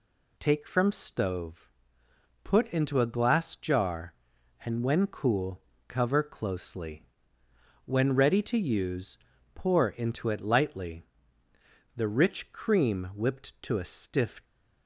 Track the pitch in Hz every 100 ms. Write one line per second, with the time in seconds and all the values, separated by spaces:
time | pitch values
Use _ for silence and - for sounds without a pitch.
0 | _ _ _ _ 151 147 - 185 196 -
1 | - - 98 92 82 80 _ _ _ _
2 | _ _ _ _ - 202 233 170 151 139
3 | 117 120 120 156 - - - 131 95 82
4 | 82 _ _ _ _ _ - 117 123 160
5 | 190 - 127 101 92 90 _ _ _ 131
6 | 120 139 147 - 104 92 - 98 82 76
7 | _ _ _ _ _ _ _ _ - 131
8 | 135 131 139 196 208 233 170 107 92 90
9 | 95 - _ _ _ - 185 180 110 -
10 | 117 113 117 107 104 120 147 95 87 82
11 | - _ _ _ _ _ _ _ _ 117
12 | 107 110 180 - - - - 202 127 95
13 | 92 101 117 131 - _ - 110 87 -
14 | - 143 117 - _ _ _ _